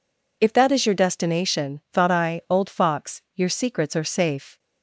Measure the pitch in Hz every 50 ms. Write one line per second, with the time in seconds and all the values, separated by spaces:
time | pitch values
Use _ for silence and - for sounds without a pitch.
0 | _ _ _ _ _ _ _ _ 214 214 _ 247 254 269 277 254 - 220 196 170
1 | 190 180 - - 185 170 165 170 185 - - 165 147 139 143 151 _ _ - 190
2 | 175 180 180 170 170 165 165 170 _ _ 180 190 196 - - - 190 165 151 139
3 | _ - - - _ _ _ - 180 180 - - 254 247 _ - 156 147 - 165
4 | 156 - - - 175 160 143 139 - - - _ _ _ _ _